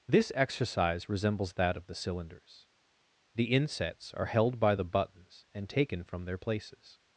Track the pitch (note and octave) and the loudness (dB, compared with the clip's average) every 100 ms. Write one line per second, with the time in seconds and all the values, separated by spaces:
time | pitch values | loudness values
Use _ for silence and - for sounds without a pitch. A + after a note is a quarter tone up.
0 | - E3+ A3+ C3 C3+ - A#2+ - E2+ E2+ | 4 2 2 0 -2 0 -2 2 0 0
1 | - G2+ G#2 G#2 F#2+ - F2+ F2+ F2 E2+ | -2 0 2 0 -4 0 0 0 -8 -8
2 | - F2+ E2 F2 _ - _ _ _ _ | -6 -6 -8 -14 _ -20 _ _ _ _
3 | _ _ _ - A#2 B2+ D3 - E2 - | _ _ _ -2 2 2 2 -2 -4 -4
4 | - - F#2 A2+ A#2 A#2+ G#2+ G#2 F2 G2 | -12 -6 0 4 2 4 4 4 2 0
5 | F#2+ - F#2 - _ G#2 G2+ - C#3+ F2+ | 0 -8 -20 -20 _ -10 -4 0 0 -2
6 | F2 F2+ F2 F#2 - G#2+ - - - - | -6 -8 -6 -6 -4 -4 -6 -20 -20 -20
7 | _ | _